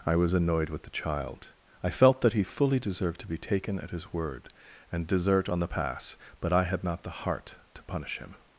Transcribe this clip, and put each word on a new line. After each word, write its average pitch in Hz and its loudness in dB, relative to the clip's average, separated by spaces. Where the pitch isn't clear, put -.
I 85 4
was 85 4
annoyed 85 2
with 78 -6
the - -16
child. - -6
I 90 0
felt 131 6
that 110 6
he 107 2
fully 135 0
deserved 92 -2
to 98 -12
be 85 -4
taken 98 -2
at 87 -10
his 87 -8
word, 78 -6
and 85 -2
desert 95 4
on 90 0
the 87 0
Pass, 67 -4
but 85 0
I 90 4
had 90 -2
not 87 -4
the - -8
heart - -6
to - -18
punish - -8
him. - -14